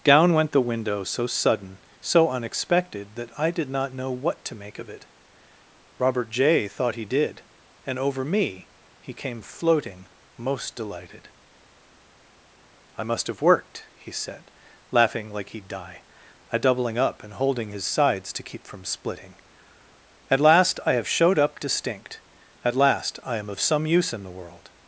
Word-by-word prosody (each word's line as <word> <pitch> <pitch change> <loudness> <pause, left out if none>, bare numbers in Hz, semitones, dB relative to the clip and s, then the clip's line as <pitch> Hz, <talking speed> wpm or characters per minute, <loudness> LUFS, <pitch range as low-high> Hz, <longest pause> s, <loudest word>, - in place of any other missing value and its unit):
Down 155 +4 +8
went 155 -1 +3
the 140 - +5
window 110 -4 -2
so 120 +5 -2
sudden, 95 -5 0 0.2
so 165 -1 +4
unexpected 115 - -2
that 120 -1 -8
I 160 +2 +1
did 165 -5 -4
not 135 0 -3
know 130 0 -5
what 130 +7 -3
to 125 - -6
make 105 -1 -14
of - - -11
it. - - -14 0.9
Robert 125 -3 0
J 130 0 +4
thought 120 +3 -2
he 115 -2 -7
did, 135 +8 -1 0.4
and 130 -1 -4
over 135 -1 -1
me 165 - -1 0.3
he - - -12
came 120 -5 -8
floating, 145 - -1 0.3
most 130 +1 -4
delighted. 100 -6 -11 1.7
"I - - -4
must - - -2
have - - -7
worked," - - +3
he - - -16
said, - - -7 0.4
laughing 115 -2 +3
like 105 -1 -7
he'd 105 -4 -12
die, 90 -2 -11 0.5
a - - +1
doubling 125 -3 +1
up 130 - 0
and 105 -1 -15
holding 130 -4 -1
his 100 -2 -6
sides - - +1
to - - -5
keep - - -13
from - - -15
splitting. - - -6 1.0
"At 135 +1 +4
last 165 +4 +7
I - - +5
have 120 -3 0
showed 175 +3 +4
up 145 0 +2
distinct; - - -4 0.4
at 120 0 +1
last 140 +1 +3
I 120 -3 -3
am 105 -1 -7
of 100 - -7
some 155 -1 +3
use 175 -1 +2
in 100 - -10
the 95 -2 -12
world. 85 -2 -16
125 Hz, 165 wpm, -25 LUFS, 105-145 Hz, 1.7 s, Down